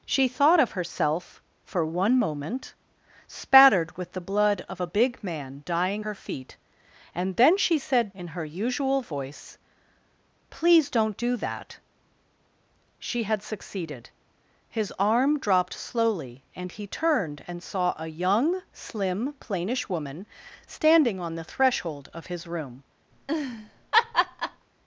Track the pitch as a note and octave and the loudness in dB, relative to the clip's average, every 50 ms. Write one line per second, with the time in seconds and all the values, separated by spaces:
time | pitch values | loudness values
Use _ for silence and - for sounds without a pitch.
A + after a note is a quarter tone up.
0 | _ - - - C4+ B3+ - - C#4+ D4+ F4 E4+ C4 - - F#3+ E3+ - - - | _ -4 0 0 0 0 2 2 4 6 6 6 4 2 0 -6 -6 -6 0 0
1 | E3 D3+ D3+ F3+ - - - - _ _ _ _ _ - - F#3 D#3+ D#3+ E3 F3 | 2 2 2 0 -4 -10 -20 -20 _ _ _ _ _ -4 0 0 0 0 0 0
2 | F#3 A3+ B3+ B3+ A3 D#3+ D3+ D3 C#3 D#3+ A3+ C4 - - - _ _ _ _ _ | 2 4 4 4 2 2 0 -4 -4 -4 -6 -6 -8 -12 -18 _ _ _ _ _
3 | _ _ _ - _ _ - - - _ - C4+ C4+ C4+ A3 F3 E3 E3 - - | _ _ _ -20 _ _ -16 -16 -2 _ 8 10 10 10 6 4 0 0 -4 -8
4 | F3+ - - F#3+ F3 G3+ G3 G#3 G#3 G#3 G#3 G3+ - - F#3+ - F#3 E3 - G3+ | -8 -6 -6 -8 -6 -2 0 2 2 2 2 0 -4 -10 -6 -6 -6 -2 4 4
5 | A#3+ C4+ A#3 - - F#3+ E3 D3+ C3+ C3 C3+ C#3+ D3 - E3+ E3+ F3+ F#3 G3+ G#3 | 4 4 2 -6 -6 -6 -6 -6 -6 -8 -10 -10 -6 -2 0 0 0 0 -2 -2
6 | G#3 G#3+ G3+ - - - D#3+ C3 C3 - - _ _ _ _ _ _ _ - - | -4 -6 -8 -8 -6 -6 -6 -6 -6 -12 -18 _ _ _ _ _ _ _ -20 -20
7 | - - _ F3 F#3 F#3+ F3+ - A#3+ D4+ F#4+ G4+ - - E4 C#4+ - - C4+ B3 | -20 -10 _ -2 -2 -2 4 6 6 6 6 4 2 0 0 -2 0 2 2 2
8 | A#3 G3+ - F#3 F3 E3+ D3 F3+ D#3 D3+ D3+ F3+ G#3+ B3+ B3 - C#4 C4 C4+ C4+ | 2 0 -6 -10 -10 -8 -6 -6 -6 -6 -4 -2 -2 -2 -2 -2 -2 0 0 -2
9 | B3 - D#3 C#3 C3+ C3+ D3 - - - - _ _ _ _ _ _ _ _ _ | -2 -4 -6 -6 -6 -6 -10 -16 -18 -20 -20 _ _ _ _ _ _ _ _ _
10 | _ _ _ _ _ _ _ _ _ _ - - D#4 F4 F4 E4 C4+ - - A#3 | _ _ _ _ _ _ _ _ _ _ -10 0 4 6 6 6 6 4 0 0
11 | G#3+ A3 G3+ - A#3+ A#3+ B3 G#3+ D#3 A2+ A2+ A2 - _ - - _ _ _ _ | 0 0 -2 -2 -2 -2 0 -2 -4 -6 -6 -8 -10 _ -18 -20 _ _ _ _
12 | _ _ _ _ _ _ _ _ _ _ _ _ _ _ _ _ _ _ _ _ | _ _ _ _ _ _ _ _ _ _ _ _ _ _ _ _ _ _ _ _
13 | - - - A#3+ A3 F#3+ A3 G3+ - - A3 G3 - - - G3 E3+ D3+ C#3+ A#2+ | -10 -4 -4 -2 0 0 -2 -2 -2 -8 -8 -8 -8 -8 -6 -6 -4 -4 -8 -12
14 | A2+ - _ _ _ _ _ _ _ _ _ _ _ _ - A3+ G#3+ F3+ - - | -12 -18 _ _ _ _ _ _ _ _ _ _ _ _ -4 -4 -4 -4 -2 0
15 | G3 G#3 A3+ A#3+ C4 C#4+ D4+ C#4 - G#3+ F#3+ F#3 F3+ - - - - - - A#3 | 2 2 4 4 4 2 2 0 2 2 2 2 2 0 -8 -12 -12 -4 0 2
16 | A3+ A3+ G#3+ F3 C#3 B2 A#2+ C3 _ _ _ - F#3 F3+ - - G#3 G3 - - | 2 2 2 0 -4 -6 -10 -14 _ _ _ -8 -8 -6 -6 -8 -8 -8 -6 -2
17 | - E4 D#4 A#3+ F3+ D3+ D3 D3 - - F3 F3 - - - F#3+ F3+ F3+ - - | 0 2 2 2 0 -2 -6 -8 -8 -8 -8 -8 -8 -6 -4 0 0 0 0 -2
18 | D#3+ E3 D#3 D#3 F3+ F#3 G3 A3+ C4+ E4 F4+ F#4 - _ _ - - - - G#3+ | -8 -8 -6 -2 0 2 2 4 2 2 0 -2 -6 _ _ -18 -16 -10 -4 -2
19 | G3 F#3 F3+ G3 A#3 C#4+ D4 _ - - G#3 E3+ F3 G3+ C4 B3 - - F#3+ D#3+ | 0 0 0 0 -2 -4 -6 _ -6 -4 -4 -2 -2 -2 -2 -4 -4 -4 -4 -4
20 | D3 C#3 C3+ E3 G#3 _ - - - - - - - - - - - D#4 D#4+ E4 | -4 -6 -8 -10 -12 _ -16 -20 -20 -20 -20 -20 -20 -20 -8 0 4 6 6 6
21 | C#4+ A#3+ F#3+ F#3+ F3 E3 E3 E3 D#3+ - - - C4 B3+ A#3+ - - E3+ D3 C#3+ | 6 4 0 -2 -4 -4 -4 -6 -8 -10 0 2 2 2 2 0 -4 -6 -6 -6
22 | C#3 - - E3+ - - F3+ E3+ - E3+ E3+ E3 D3 B2+ A#2+ C#3 - _ _ _ | -12 -12 -12 -12 -8 -6 -8 -8 -6 -6 -6 -6 -6 -6 -10 -16 -18 _ _ _
23 | _ _ _ _ _ - D4+ D#4 C#4+ C4 A#3 A3 G#3+ G#3+ _ _ _ _ - A4 | _ _ _ _ _ -4 -4 -2 -2 -6 -8 -10 -14 -18 _ _ _ _ 0 0
24 | - - - D#4+ F#4 - - - - - - _ _ _ _ _ _ | 0 2 0 0 0 0 -4 -10 -10 -10 -10 _ _ _ _ _ _